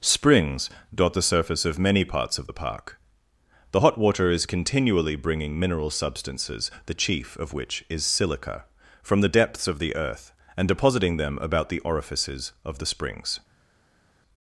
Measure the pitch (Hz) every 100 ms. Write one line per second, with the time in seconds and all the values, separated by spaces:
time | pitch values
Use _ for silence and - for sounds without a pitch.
0 | - - 143 131 76 65 - - _ -
1 | 87 95 - 85 80 80 85 78 98 101
2 | 90 76 58 - 65 - 67 53 - -
3 | _ _ _ _ _ _ _ 95 147 117
4 | 107 98 90 85 - 90 87 135 127 92
5 | 78 73 80 80 73 78 92 82 76 -
6 | 73 - - 65 - 58 - - - -
7 | - 82 62 - 76 71 64 - - 80
8 | - - 92 71 - 50 - _ _ _
9 | - 101 101 113 113 - - 76 80 78
10 | 73 57 - _ _ - 92 92 135 127
11 | 90 80 73 71 82 82 76 87 - 80
12 | - 69 - 67 60 _ - 76 - -
13 | 71 - - - _ _ _ _ _ _
14 | _ _ _ _